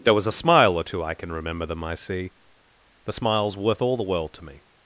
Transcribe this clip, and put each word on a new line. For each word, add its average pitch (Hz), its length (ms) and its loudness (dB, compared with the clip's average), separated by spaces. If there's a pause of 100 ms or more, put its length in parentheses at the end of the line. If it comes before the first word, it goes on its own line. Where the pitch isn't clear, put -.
There 120 100 6
was 104 140 2
a 110 40 0
smile 131 440 6
or 82 80 -2
two 87 200 -6
I 80 100 -4
can 85 180 -10
remember 82 340 -6
them, 80 180 -6
I 82 120 -6
see 92 360 -8 (720)
The 107 80 -6
smiles 107 420 0
worth 101 260 0
all 127 160 0
the 113 60 -4
world 87 300 -2
to - 100 -18
me. 73 180 -18 (240)